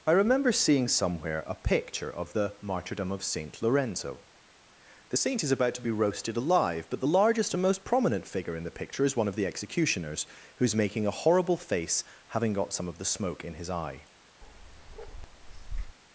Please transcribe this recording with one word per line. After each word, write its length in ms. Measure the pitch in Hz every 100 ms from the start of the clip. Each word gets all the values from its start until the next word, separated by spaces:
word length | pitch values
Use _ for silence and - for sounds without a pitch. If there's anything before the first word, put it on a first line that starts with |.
| -
I 60 |
remember 380 | 175 208 269 269
seeing 360 | - - 139 123
somewhere 560 | - 92 85 80 80
a 80 | -
picture 580 | - - 180 - - 73
of 220 | 73 87
the 240 | 107 101 -
"Martyrdom 500 | 101 92 - 95 92
of 100 | 95
Saint 400 | - 85 78 -
Lorenzo." 600 | 113 139 127 90 71 65 - - - - - - - - -
The 80 | -
saint 260 | 254 254
is 80 | 147
about 240 | 131 123
to 80 | 123
be 80 | 120
roasted 460 | 107 104 101 - 113
alive, 500 | 139 180 101 82 -
but 120 | 127
the 80 |
largest 480 | 139 180 220 226 208
and 100 | 175
most 220 | 185 190
prominent 420 | - 254 214 98 90
figure 300 | 95 85 82
in 80 |
the 80 | 85
picture 320 | - 82 -
is 100 | 139
one 140 | 123 107
of 80 | 98
the 100 | 92
executioners, 800 | - 107 - 160 98 78 76 - - - -
who 80 |
is 100 | 127
making 320 | 107 104 113 104
a 80 |
horrible 420 | - 160 180 180 170
face, 460 | - 92 82 - - - -
having 240 | 113 110
got 200 | 101 -
some 160 | - 90
of 100 | 85
the 60 |
smoke 400 | 98 - 95 78
in 100 | 82
his 160 | 78 85
eye. 340 | 87 78 65 - - - - - - - - - - - - - - - - - - - - -